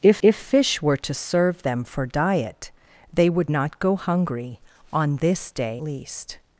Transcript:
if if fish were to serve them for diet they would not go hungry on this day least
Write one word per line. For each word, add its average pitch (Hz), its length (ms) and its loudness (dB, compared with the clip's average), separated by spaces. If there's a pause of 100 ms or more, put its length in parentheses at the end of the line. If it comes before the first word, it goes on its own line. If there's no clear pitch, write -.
if 202 200 6
if 214 160 6
fish - 460 0
were 147 160 2
to - 160 -8
serve 175 480 0
them 123 220 -2
for 135 220 -6
diet 147 640 -2 (420)
they 170 160 4
would 165 220 0
not 143 300 -2
go 190 180 2
hungry 131 600 -2 (340)
on 147 240 0
this 170 340 0
day 120 320 -6
least 139 560 -12 (220)